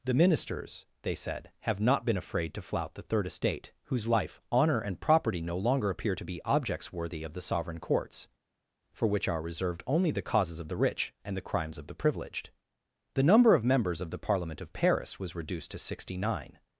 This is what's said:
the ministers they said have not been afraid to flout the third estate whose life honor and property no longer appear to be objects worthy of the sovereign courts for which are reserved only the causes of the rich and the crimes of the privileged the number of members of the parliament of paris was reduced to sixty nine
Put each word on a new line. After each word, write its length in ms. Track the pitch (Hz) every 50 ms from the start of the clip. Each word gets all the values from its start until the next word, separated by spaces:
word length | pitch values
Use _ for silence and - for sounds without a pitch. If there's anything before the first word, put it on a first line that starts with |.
| _
the 120 | 127 120
ministers 720 | 131 170 190 170 - - - 92 73 - - - - - _ _ _ -
they 100 | 95 87
said 380 | - - - 78 - - - _ _
have 200 | - 120 107 95
not 260 | 104 120 135 190 120
been 120 | 120 107
afraid 380 | 92 - - - 92 85 82 -
to 60 | 107 95
flout 320 | - - 90 82 76 _
the 80 | - -
third 240 | _ 113 107 92
estate 440 | 90 - - - 107 82 - - - _ _ _
whose 240 | _ 135 120 104
life 340 | 113 113 107 82 - - - _ _
honor 280 | 127 123 147 160 143 113
and 200 | - 104 92 -
property 420 | - - 156 160 - 120 92 85
no 140 | 82 85 87
longer 360 | 92 98 117 135 135 107 101
appear 240 | 87 - - 110 95
to 100 | - 90
be 180 | 82 90 85 -
objects 460 | 107 127 151 135 101 90 - - -
worthy 320 | - 87 85 82 82 78
of 120 | 78 78 78
the 80 | 90
sovereign 380 | - - 95 85 82 85 82 82
courts 480 | - - 147 104 65 - - - - _ _ _ _ _ _ _ _ _ _ _ _ _
for 160 | _ - 117 107
which 200 | 101 98 - -
are 140 | 87 80
reserved 400 | 80 85 85 - 95 90 87 87 - -
only 240 | 139 170 190 170
the 100 | - 98
causes 380 | - - - 110 92 85 82 78
of 80 | 82 78
the 80 | 90
rich 360 | 92 131 120 - - - - _ _ _
and 120 | 101 98
the 60 | 95
crimes 360 | - - - 92 78 80 - 82
of 100 | 73 73
the 80 | 80
privileged 540 | - - 151 123 90 71 - - - - - _ _ _ _ _ _ _ _ _ _ _ _ _
the 120 | 135 131
number 300 | 151 196 240 240 233 185
of 80 | 127 107
members 360 | 123 131 131 104 90 85 80
of 120 | 90 85
the 80 | 90 87
parliament 420 | - - 104 92 87 82 80 -
of 100 | 87 -
paris 460 | _ - - 180 139 - - - - -
was 160 | 98 87 -
reduced 380 | 85 80 80 92 82 - -
to 80 | 90 85
sixty 360 | - - 90 - - - 92
nine 440 | 90 95 113 104 78 - - - _ _ _ _